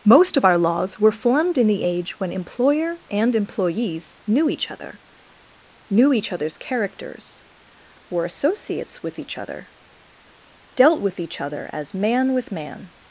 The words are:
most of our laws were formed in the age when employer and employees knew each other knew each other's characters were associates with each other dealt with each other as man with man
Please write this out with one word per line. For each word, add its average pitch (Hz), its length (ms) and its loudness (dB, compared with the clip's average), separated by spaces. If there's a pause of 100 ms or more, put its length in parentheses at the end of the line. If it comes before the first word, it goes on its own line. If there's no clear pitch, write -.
most 294 320 8
of 262 100 2
our 180 120 6
laws 175 420 0
were 214 120 6
formed 285 480 0
in 226 80 4
the 214 160 0
age 175 360 -4
when 185 120 -4
employer 285 680 -2 (100)
and 226 240 0
employees 185 880 -2
knew 269 240 2
each - 220 -4
other - 280 -14 (920)
knew 247 200 6
each 220 200 0
other's 160 260 -4
characters - 840 -6 (680)
were 175 160 0
associates 185 760 -2
with 165 160 -8
each - 180 -10
other 85 340 -10 (1040)
dealt 294 260 4
with 196 180 -2
each 165 200 -6
other 147 320 -6
as 151 220 -8
man 240 400 0
with 254 180 -2
man 165 400 -8 (180)